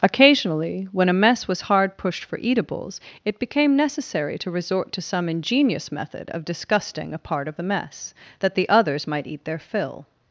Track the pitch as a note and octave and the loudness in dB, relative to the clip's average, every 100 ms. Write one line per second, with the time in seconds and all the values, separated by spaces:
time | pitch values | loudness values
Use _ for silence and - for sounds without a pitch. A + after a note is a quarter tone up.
0 | F#3+ - C4+ C#4+ F#3+ D#3 E3 F3+ F#3+ F#3+ | 2 8 8 8 2 -2 -2 -4 -4 2
1 | F3+ F#3 G#3+ B3 - F#3 - G3 F#3+ - | 4 6 4 4 -2 -6 2 2 2 -2
2 | F#3 - - - A3+ A#3+ - - - - | -6 -4 -10 -6 0 0 0 -6 -8 -12
3 | - - G#3 G3+ B3 C#4+ D4 C#4 D4 - | -18 -8 -8 -4 -2 2 4 4 2 -2
4 | - E3 D3 - F#3 F3 E3+ F#3 - - | -4 -4 -2 -4 -4 -4 0 -2 -2 -8
5 | - F3+ F3 E3 D#3 B3+ C#4 D#3 - D3+ | -4 -2 0 -2 0 2 2 2 -4 -8
6 | D3+ - - E3 D#3 E3+ - G#3 - - | -8 -10 -10 -8 -6 -8 0 -2 -2 -10
7 | D#3 D#3+ - D3+ C#3+ D3+ F3+ G3 C#3+ - | -8 -10 -4 -4 -4 -6 -4 -4 -4 -12
8 | - - - - F#3+ F#3+ F3+ G#3+ F3+ C#3+ | -16 -18 -20 -4 -2 0 4 4 4 -2
9 | - D3 - D3+ - D#3+ - G#3+ C#3 - | -4 -6 -6 -10 -8 -8 -4 -4 -4 -8
10 | D3+ _ _ | -18 _ _